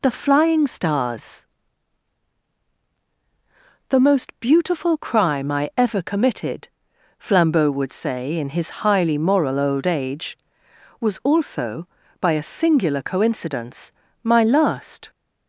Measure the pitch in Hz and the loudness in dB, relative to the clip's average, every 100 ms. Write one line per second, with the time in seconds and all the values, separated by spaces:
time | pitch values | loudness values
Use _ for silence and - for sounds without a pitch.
0 | 262 - - 277 330 320 294 - 165 147 | -2 -2 2 4 4 2 0 -2 -2 0
1 | 123 117 - - _ _ _ _ _ _ | -2 -4 -12 -18 _ _ _ _ _ _
2 | _ _ _ _ _ _ _ _ _ _ | _ _ _ _ _ _ _ _ _ _
3 | _ _ _ _ _ _ _ _ _ 262 | _ _ _ _ _ _ _ _ _ 4
4 | 269 277 - _ 233 330 330 349 339 320 | 4 4 0 _ 2 2 2 -2 0 -2
5 | - 233 175 143 139 143 147 - 247 202 | 0 2 2 0 -2 -2 -2 0 0 0
6 | - 202 247 - 143 147 - _ _ _ | -4 0 0 0 -6 -6 -12 _ _ _
7 | _ _ - 190 165 156 151 139 135 - | _ _ 2 4 4 4 2 0 -6 -6
8 | 156 127 131 170 143 156 160 - 214 202 | -6 -6 -4 -4 -4 -4 -6 -2 0 2
9 | 170 147 170 196 139 135 143 139 170 160 | 2 0 0 0 0 0 0 0 -2 -2
10 | 131 147 - - _ _ _ _ - _ | -4 -8 -10 -14 _ _ _ _ -20 _
11 | 226 - 285 320 - - 120 120 180 _ | -4 -2 0 0 0 -4 -4 -6 -10 _
12 | _ _ 180 156 147 - 330 294 180 143 | _ _ 0 0 -4 -2 2 2 2 -2
13 | - 185 226 226 156 135 117 - - _ | -2 0 0 0 -4 -6 -6 -12 -14 _
14 | _ _ 226 233 220 285 294 135 - - | _ _ 2 2 4 2 2 -2 -10 -16
15 | - _ _ _ | -18 _ _ _